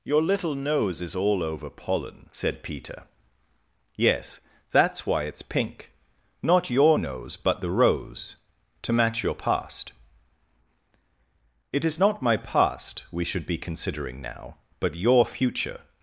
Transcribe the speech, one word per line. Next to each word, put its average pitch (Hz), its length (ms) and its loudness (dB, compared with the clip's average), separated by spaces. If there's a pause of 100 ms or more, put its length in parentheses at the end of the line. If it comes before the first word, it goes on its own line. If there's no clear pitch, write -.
"Your 147 180 2
little 170 340 0
nose 139 460 0
is 87 140 -6
all 98 280 2
over 78 260 -4
pollen," 73 640 -4
said 78 320 -2
Peter." - 400 -10 (920)
Yes, 107 440 2 (320)
that's 165 340 2
why 80 180 0
it's 76 180 -4
pink. - 500 -6 (500)
Not 170 280 2
your 143 280 6
nose, 67 420 -4
but - 240 -2
the 87 100 -2
rose. 82 640 0 (460)
To 117 100 -2
match 117 300 2
your 82 120 0
past"" - 580 -4 (1800)
It 143 120 0
is 156 140 0
not 202 240 2
my 117 140 4
past - 760 0
we 85 140 -2
should 82 200 -2
be 85 120 -2
considering 73 640 -4
now, 62 360 -12 (220)
but 85 160 -2
your 117 320 6
future. - 540 -4 (220)